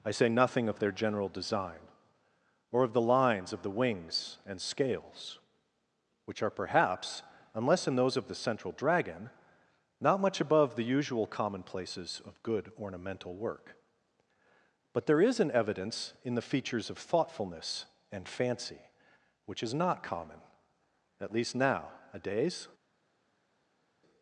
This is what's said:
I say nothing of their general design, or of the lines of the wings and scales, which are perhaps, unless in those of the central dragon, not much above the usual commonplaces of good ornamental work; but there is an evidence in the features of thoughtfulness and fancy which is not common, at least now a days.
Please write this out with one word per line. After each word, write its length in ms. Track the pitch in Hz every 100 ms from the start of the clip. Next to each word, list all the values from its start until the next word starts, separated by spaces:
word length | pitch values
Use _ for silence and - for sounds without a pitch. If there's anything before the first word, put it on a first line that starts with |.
I 80 | 113
say 180 | 104 120
nothing 380 | 117 127 131 113
of 120 | 101
their 120 | 104
general 380 | 98 110 104 98
design, 500 | 95 87 107 92 80 78 _ _ _ _ _ _ _ _
or 120 | 120
of 100 | 127
the 80 | 120
lines 520 | 117 127 127 104 90
of 80 | 107
the 80 | 101
wings 680 | 98 127 98 82 - - -
and 140 | 101 95
scales, 760 | - - 135 90 - - - - _ _ _ _ _ _ _ _
which 160 | - -
are 80 | 107
perhaps, 720 | - 92 151 131 92 - - - - -
unless 340 | 110 123 175 -
in 80 |
those 220 | 127 131 127
of 100 | -
the 80 |
central 380 | 95 - 107 95
dragon, 540 | - 135 175 117 82 113 - _ _ _ _ _ _
not 200 | 139 196
much 220 | 196 190
above 340 | 151 156 143
the 80 | 113
usual 440 | 117 135 143 120 101
commonplaces 960 | - 107 98 - 95 87 - 85 -
of 160 | - -
good 300 | - 107 90 -
ornamental 560 | 101 90 95 95 92
work; 400 | 90 110 80 - - _ _ _ _ _ _ _ _ _ _ _
but 140 | 120
there 160 | - 151
is 180 | 220 247
an 120 | 160
evidence 600 | 120 104 95 92 - - -
in 100 | 127
the 80 | 120
features 480 | - 139 - 120 -
of 80 | 95
thoughtfulness 880 | - 170 156 - 98 82 - - - _ _
and 160 | 101 90
fancy 540 | - 123 120 - 71 - _ _ _ _ _
which 180 | - 95
is 100 | 117
not 300 | 139 180 156
common, 360 | - 87 78 78 - _ _ _ _ _ _ _
at 120 | 98
least 220 | 110 117
now 380 | 123 135 95 73 - -
a 40 | 98
days. 500 | 95 104 160 - - _ _ _ _ _ _ _ _ _ _ _ _ _ _ _